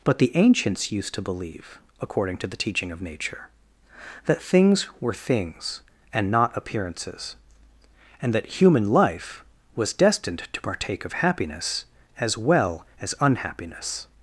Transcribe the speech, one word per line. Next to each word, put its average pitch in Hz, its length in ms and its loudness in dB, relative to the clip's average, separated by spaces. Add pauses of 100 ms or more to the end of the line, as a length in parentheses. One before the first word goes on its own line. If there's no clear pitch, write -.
But 135 140 2
the - 180 4
ancients 185 580 4
used 101 220 -4
to 104 80 -6
believe, 90 560 -8 (220)
according 92 380 -4
to - 80 -6
the 95 100 -8
teaching 95 340 -4
of 85 120 -10
Nature, - 480 -10 (760)
that - 160 0
things 190 440 6 (140)
were 120 140 -2
things, - 680 -4 (300)
and 101 180 0
not 117 260 2
appearances, - 800 -8 (880)
and 120 120 0
that - 280 0
human 143 300 6
life 107 540 0 (300)
was 110 180 -2
destined 180 600 0
to - 80 -10
partake - 440 -6
of - 100 -8
happiness - 680 -4 (340)
as 113 200 -2
well 110 460 2 (160)
as - 200 -8
unhappiness. - 880 -2 (140)